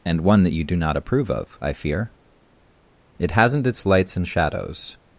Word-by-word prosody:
"And 85 -1 -1
one 100 +2 +6
that 90 - +1
you 80 0 -2
do 90 +4 -3
not 80 -3 -1
approve 70 - -1
of, - - -6
I - - -4
fear." 95 +10 -5 1.0
"It - - -2
hasn't 125 +5 +4
its 120 -5 0
lights 95 -1 +3
and 90 -1 -2
shadows." - - -3
90 Hz, 185 wpm, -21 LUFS, 80-105 Hz, 1.0 s, one